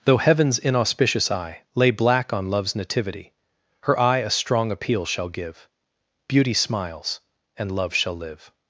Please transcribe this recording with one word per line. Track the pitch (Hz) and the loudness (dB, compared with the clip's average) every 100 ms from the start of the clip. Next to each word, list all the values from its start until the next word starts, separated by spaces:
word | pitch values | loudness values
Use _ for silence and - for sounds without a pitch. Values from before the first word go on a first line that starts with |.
Though | - 123 | 4 4
heaven's | 156 160 147 120 | 6 4 4 2
inauspicious | 139 127 110 - - 113 - | 0 0 0 2 0 2 -2
eye | 92 85 - _ | -4 -6 -14 _
Lay | - 127 | 2 2
black | 110 113 127 123 | 4 2 2 0
on | 104 95 | -4 -2
love's | 101 98 | -2 -2
nativity, | 107 95 - 98 92 90 _ _ _ _ _ | -6 -4 -4 -4 -10 -16 _ _ _ _ _
Her | - 139 | -2 2
eye | 123 127 | 2 2
a | 107 | -2
strong | - - 117 113 | -4 0 0 0
appeal | 98 - 110 | -4 -2 -2
shall | 82 - 90 | -2 -6 -6
give; | 90 85 - _ _ _ _ _ _ - | -8 -10 -12 _ _ _ _ _ _ 0
Beauty | 135 127 | 2 2
smiles, | 113 - 107 87 78 - - _ _ _ - | 0 -2 -4 -4 -8 -10 -12 _ _ _ -8
and | 101 | -4
love | 95 90 | -2 -2
shall | - - 85 | -2 -4 -6
live. | 82 78 - _ | -10 -14 -20 _